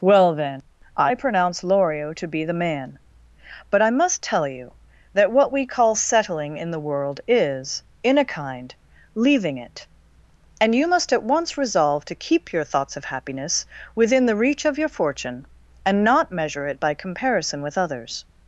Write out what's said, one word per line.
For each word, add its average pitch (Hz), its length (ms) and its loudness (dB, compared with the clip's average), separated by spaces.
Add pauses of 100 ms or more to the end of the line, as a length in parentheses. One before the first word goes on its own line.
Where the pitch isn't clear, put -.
"Well, 185 300 6
then, 143 300 -4 (340)
I 143 160 2
pronounce 185 500 0
Lorio 165 500 2
to 175 140 -8
be 160 160 -4
the 170 140 -4
man; 147 400 -4 (720)
but 202 140 4
I 220 80 4
must 330 320 0
tell 165 240 0
you 127 260 -12 (400)
that 202 180 4
what 262 200 4
we 269 160 -2
call 226 260 2
settling 170 640 -2
in 170 140 -8
the 165 80 -6
world 143 480 -4
is, 143 560 0 (180)
in 262 160 2
a 285 80 4
kind, 131 480 -10 (400)
leaving 214 460 0
it; - 260 -16 (760)
and 226 140 4
you 277 140 2
must 349 260 2
at 226 80 2
once 294 340 -2
resolve 156 500 0
to - 100 -10
keep - 360 -2
your 160 120 -2
thoughts 139 340 -2
of 139 80 -12
happiness 135 600 -6 (260)
within 240 320 4
the 226 100 2
reach 262 300 0
of 294 140 0
your 302 100 0
fortune, 135 560 -4 (400)
and 202 180 2
not 247 280 2
measure 156 340 -4
it 139 160 -6
by 151 160 0
comparison 180 680 -4
with 147 160 -6
others." 143 460 -4 (240)